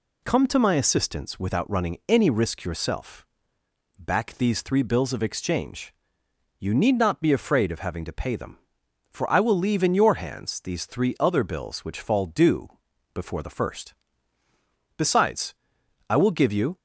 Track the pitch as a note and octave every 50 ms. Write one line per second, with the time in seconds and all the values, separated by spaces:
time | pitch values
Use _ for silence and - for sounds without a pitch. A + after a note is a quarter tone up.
0 | _ _ _ _ _ - - B3+ C4+ C4 - C4+ A#3+ G3+ F3 C#3+ B2 - - -
1 | - - - D2+ - - - - F#2+ F#2 - F2 - - G2 F#2 F2+ E2+ E2+ -
2 | _ - A3 A#3+ A3 E3 A2+ G#2+ A2+ - - - - F2+ E2 - - - G2+ -
3 | - - - - _ _ _ _ _ _ _ _ _ _ _ _ _ _ _ -
4 | E2+ - F2 G#2 A2+ - - - B2+ A#2+ A2+ - - - C3+ C3+ C3 G#2+ A#2 B2
5 | C3+ B2 B2+ A2+ A2+ G#2 - - - - E3+ A#2 D#2 - - - - - _ _
6 | _ _ _ _ _ _ _ _ _ _ _ _ F#2+ G2 G#2+ B2+ G3 C4 C4 A3+
7 | A#3 G#3+ - _ D#3 D#3 C#3+ B2+ - - D3+ C3 G#2+ E2+ E2 D#2 F2+ F#2 D#2 E2+
8 | E2 D#2+ D#2 - - C3 A#2+ - - - C2 _ _ _ _ _ _ _ _ _
9 | _ _ _ - B2+ - C3+ F3 G#3+ A#3+ G#3 F3 F3 G#3 G#3 F#3 F#3 F3+ F3+ F#3+
10 | G#3+ A3 D#3+ - F#2 D2+ - - G#2 - - - _ F2+ F2+ F2 - _ - B2
11 | B2+ B2+ - _ C#3+ F3 F3+ D3+ G#2+ D#2+ E2 D2 B1 G#1 - - - D#2+ D#2 -
12 | - - A2 G2+ G2 E2+ E2 - E3+ E3 - B1+ B1+ - _ _ _ _ _ _
13 | _ _ _ F#2+ F2 - - D#2+ D2+ - - - A2 - - - - - _ _
14 | _ _ _ _ _ _ _ _ _ _ _ _ _ _ _ _ _ _ _ -
15 | D#3 - - A#3+ E3+ D#2 A1+ - - - - _ _ _ _ _ _ _ _ _
16 | _ _ G#2+ C3+ F3+ G#3+ E3+ - D3 A2 G#2 G2+ G#2+ D3+ F#3 _